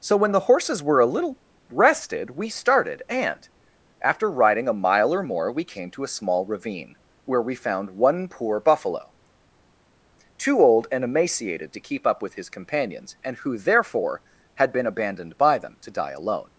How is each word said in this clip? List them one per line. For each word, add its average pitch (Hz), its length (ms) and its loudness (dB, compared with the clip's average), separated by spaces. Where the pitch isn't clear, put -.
So, 208 140 2
when 208 140 2
the 196 160 2
horses 247 340 2
were 143 180 4
a 120 120 6
little 294 280 -4
rested, 123 640 2
we 180 180 -8
started, 85 600 0
and, 226 360 -6
after 202 300 0
riding 117 360 4
a 110 140 -2
mile 104 340 4
or 196 80 -2
more, 98 300 -2
we 151 120 -6
came 90 260 -12
to 135 140 -8
a - 120 -10
small 92 300 -2
ravine, 95 480 -8
where 127 160 0
we 123 120 -4
found 101 360 -4
one 147 400 0
poor 107 300 -4
buffalo, 104 520 0
too 277 220 0
old 113 320 6
and 127 140 -2
emaciated 120 680 -2
to 101 140 -14
keep 131 200 -4
up 107 160 0
with 95 100 -8
his 92 160 -14
companions, 104 760 -8
and 127 140 -8
who, 131 180 -6
therefore, 110 680 0
had 135 160 2
been 123 160 -2
abandoned 98 500 -6
by 143 220 4
them, - 220 -16
to 113 100 -18
die 76 200 -6
alone. 80 360 -6